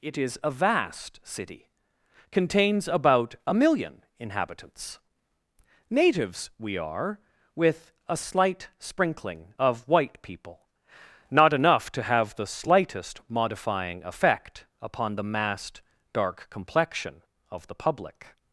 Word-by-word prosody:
It 155 +1 -9
is 130 -4 -3
a 150 - 0
vast 130 - -1
city; - - -11 0.6
contains 200 0 +3
about 125 -9 +3
a - - +1
million 295 +8 +2
inhabitants. - - -8 0.9
Natives, 275 - +2
we 105 -4 -6
are, 185 - -5 0.4
with 165 0 +1 0.2
a 170 - -2
slight 185 +4 0
sprinkling 105 - -4
of 125 -2 +1
white 160 -4 +2
people - - -18 0.6
not 155 +3 +8
enough 160 +5 +4
to 130 - -5
have 115 -2 +1
the 105 -2 -6
slightest 160 - +1
modifying 105 -6 -3
effect - - 0 0.2
upon 110 -3 -5
the 105 - -5
massed 105 -1 -4 0.3
dark - - -3
complexion 160 - -2 0.3
of - - -12
the - - -14
public. - - -5
135 Hz, 115 wpm, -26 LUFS, 105-175 Hz, 0.9 s, not